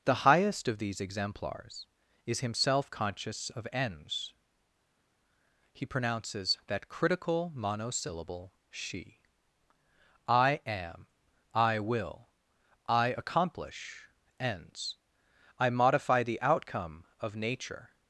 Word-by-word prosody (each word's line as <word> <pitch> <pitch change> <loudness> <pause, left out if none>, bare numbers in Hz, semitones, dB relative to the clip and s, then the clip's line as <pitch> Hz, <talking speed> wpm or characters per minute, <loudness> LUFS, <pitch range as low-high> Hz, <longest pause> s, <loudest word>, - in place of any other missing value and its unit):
The 125 -7 +3
highest 180 +8 +7
of 115 -4 -1
these 100 -3 -4
exemplars 100 0 -6 0.4
is 120 -1 -1
himself 135 +3 +2
conscious 105 0 -4
of 115 -4 -9
ends. 115 - -3 1.4
He - - -7
pronounces 115 -6 0
that 100 -1 -4
critical 170 0 0
monosyllable/. 100 - -5 0.2
she - - -9 1.1
I 130 +5 +6
am, 90 -6 -7 0.5
I 115 -1 +4
will, 105 -2 -3 0.6
I 120 +1 +5
accomplish 165 +6 -3 0.3
ends. - - -4 0.6
I 125 - +5
modify 125 +1 +5
the 115 -1 -3
outcome 85 0 0 0.2
of 110 -1 -6
Nature. 115 +4 -5
115 Hz, 95 wpm, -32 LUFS, 100-130 Hz, 1.4 s, highest